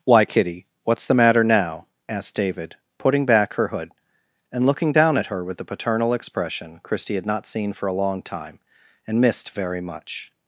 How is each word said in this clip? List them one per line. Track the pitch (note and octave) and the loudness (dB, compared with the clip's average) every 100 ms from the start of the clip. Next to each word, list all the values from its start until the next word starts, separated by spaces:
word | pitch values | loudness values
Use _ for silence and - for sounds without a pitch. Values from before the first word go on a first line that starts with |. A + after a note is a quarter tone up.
"Why, | - A#2 | 6 6
Kitty, | G#2+ A#2 F2 F2 _ _ | 6 2 0 -6 _ _
what's | - A#2 | -2 -2
the | - | 2
matter | B2+ A#2 A2+ | 4 6 6
now?" | A2+ A2 F2 D#2+ _ _ - | 4 2 2 -8 _ _ -10
asked | G#2 - | -8 -6
David, | - G2 F2+ E2 - _ _ | -2 -2 -4 -10 -14 _ _
putting | C3 C#3+ | 0 2
back | C3 A2 G#2 | 4 2 2
her | - G#2 | -2 -4
hood, | F#2 E2 _ _ _ _ _ _ | -4 -10 _ _ _ _ _ _
and | B2+ | 0
looking | B2+ C#3 D#3+ | 0 2 0
down | D3 D#3+ C3+ | 2 2 0
at | - | -2
her | F#2+ | -6
with | F2+ F#2 | -6 -8
the | |
paternal | F#2 G2+ A#2 A2+ A#2 | -10 -6 -2 0 0
expression | A#2+ - - E2+ - E2 E2+ | -2 -4 -6 -6 -8 -12 -18
Christie | - G2+ - | -6 -4 -2
had | G2 | -4
not | G2+ G#2+ | -4 -6
seen | - A2+ G#2 | -4 -4 -6
for | G2 G2 | -4 -4
a | |
long | F#2 G2 F#2+ | -2 -2 -4
time, | - F2 D#2 - _ _ _ _ | -8 -10 -12 -18 _ _ _ _
and | - A2 | -4 2
missed | B2 - - | 2 2 -8
very | - F2+ F2+ | -6 -4 -6
much. | F2 D#2 - - - _ | -8 -12 -12 -14 -14 _